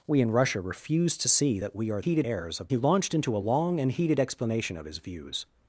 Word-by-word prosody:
We 145 -3 +3
in 115 -3 +1
Russia 120 -3 +2
refuse 155 - -1
to 125 - +1
see 130 -5 +5
that 100 0 -7
we 110 +1 -4
are 105 -2 -3
heated 160 -6 0
heirs 85 -9 -5
of - - -13
He 130 - 0
launched 165 +9 +2
into 140 -8 0
a - - 0
long 145 - 0
and 130 -1 +1
heated 155 -1 +1
explanation 115 -6 -2
of 80 -1 -13
his 75 +1 -9
views. 80 -4 -8
120 Hz, 245 wpm, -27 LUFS, 100-150 Hz, -, see